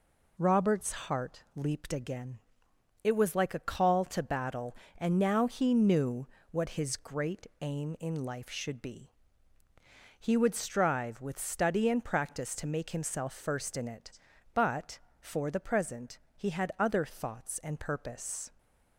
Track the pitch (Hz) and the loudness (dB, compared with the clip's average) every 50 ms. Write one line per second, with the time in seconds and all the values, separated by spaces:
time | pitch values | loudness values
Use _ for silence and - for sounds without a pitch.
0 | _ _ _ _ _ _ _ - 165 185 185 202 185 208 214 196 - - - - | _ _ _ _ _ _ _ 0 4 6 6 6 6 4 0 2 0 -6 -6 -6
1 | - - 151 127 127 - - - - _ _ 143 143 147 151 - - - 160 139 | -4 -2 -2 -2 -2 -6 -10 -18 -20 _ _ -4 -2 -2 -2 -2 -4 -6 -6 -6
2 | 120 117 131 123 123 127 127 113 _ _ _ _ _ _ _ _ _ _ _ _ | -4 -6 -6 -6 -6 -10 -12 -12 _ _ _ _ _ _ _ _ _ _ _ _
3 | - 214 226 214 214 180 - 185 190 - - 156 _ - - - 185 180 180 185 | 0 2 4 4 4 4 4 2 2 2 0 -6 _ -6 2 4 6 6 6 4
4 | 185 - - 185 143 - 143 131 127 131 - 123 123 123 - - - - _ - | 2 0 -2 -4 -2 0 -2 -2 -2 -2 -4 -4 -8 -8 -10 -12 -20 -20 _ -4
5 | 170 175 175 185 196 - 208 214 240 240 - - 262 247 247 233 214 202 185 156 | 0 2 4 4 4 4 4 4 2 2 2 2 2 4 6 6 8 8 6 6
6 | 139 123 120 123 135 - - - _ _ - 165 165 156 - - 151 135 - - | 4 2 -2 -4 -8 -12 -16 -20 _ _ -2 -2 -2 -2 -2 -4 -2 -2 -4 -8
7 | _ - 135 151 147 160 185 - - - _ _ 151 147 143 143 147 151 160 - | _ -6 -4 -2 -2 -2 -4 -6 -12 -20 _ _ -6 -4 -4 -4 -4 -6 -6 -6
8 | 160 165 160 156 131 127 123 123 123 - - - - 151 139 120 - 127 110 110 | -4 -4 -4 -4 -4 -6 -6 -10 -10 -10 -8 -6 -6 -6 -6 -6 -8 -10 -10 -12
9 | 139 _ _ _ _ _ _ _ _ _ _ _ _ _ _ - _ - - - | -18 _ _ _ _ _ _ _ _ _ _ _ _ _ _ -20 _ -20 -20 -20
10 | - - _ _ - - 226 233 233 233 - - - - - 202 190 165 143 127 | -20 -20 _ _ 0 2 4 6 4 4 2 0 -8 -4 2 4 4 4 4 2
11 | 123 120 113 120 127 139 135 - - - - - 185 170 170 208 220 233 233 240 | -2 -4 -8 -8 -10 -10 -8 -6 -8 -8 -2 0 0 2 2 2 2 2 2 0
12 | - - - 156 143 - - - 127 - - - - 147 151 156 165 - - 165 | -2 0 0 0 0 -2 -6 -8 -8 -6 -6 -6 -4 -2 -2 -4 -4 -4 -6 -6
13 | 151 - - 147 131 135 - - - - 143 139 - - - 139 120 120 113 113 | -4 -4 -4 -4 -6 -6 -8 -6 -4 -2 -2 -2 -2 -6 -6 -6 -6 -6 -8 -10
14 | _ - - - _ _ _ - _ - _ 233 233 147 123 147 - - - - | _ -20 -20 -20 _ _ _ -20 _ -4 _ 2 2 2 2 -2 -6 -10 -18 -20
15 | - _ _ _ _ - - 160 143 147 143 185 _ - 240 214 175 - 123 120 | -20 _ _ _ _ -6 -4 -2 -2 -2 -2 -4 _ 0 0 0 0 0 -6 -10
16 | 123 127 - _ _ _ _ - - 202 156 180 190 175 - - 202 226 214 190 | -12 -14 -16 _ _ _ _ -4 -4 -4 -2 -2 -4 -4 0 0 0 2 2 0
17 | 151 - - - - 123 110 120 - - - - - 151 151 - - - 147 143 | 0 -2 -6 -8 -8 -8 -8 -8 -10 -10 -10 -8 -6 -6 -8 -6 -4 -4 -4 -4
18 | _ 131 120 - - - - - - - _ _ _ _ _ _ _ _ _ | _ -12 -12 -10 -10 -10 -8 -8 -10 -12 _ _ _ _ _ _ _ _ _